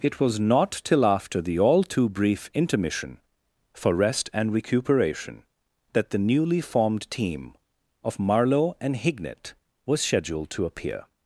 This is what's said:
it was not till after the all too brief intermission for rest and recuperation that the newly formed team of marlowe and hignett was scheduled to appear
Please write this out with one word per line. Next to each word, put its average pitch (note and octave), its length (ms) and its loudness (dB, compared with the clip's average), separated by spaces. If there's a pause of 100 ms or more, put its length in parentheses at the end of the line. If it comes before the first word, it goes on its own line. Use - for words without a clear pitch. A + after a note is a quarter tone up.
it - 180 -2
was A#2 200 2
not B2 320 4 (120)
till C#3+ 220 4
after G2 360 0
the E2+ 180 -2
all D3 240 6
too B2+ 260 0
brief G2+ 460 0
intermission F#2 640 -2 (540)
for - 200 0
rest G2+ 400 0
and A2 180 0
recuperation A2 920 -2 (500)
that A2 160 0
the G#2+ 80 -2
newly D3+ 420 0
formed A2 520 -2
team D2+ 420 -6 (500)
of - 160 -6
marlowe B2+ 640 2
and C3+ 140 -4
hignett G#2+ 580 -6 (320)
was D3 160 0
scheduled D#2+ 500 -2
to F#2+ 140 -2
appear A1+ 380 -8 (220)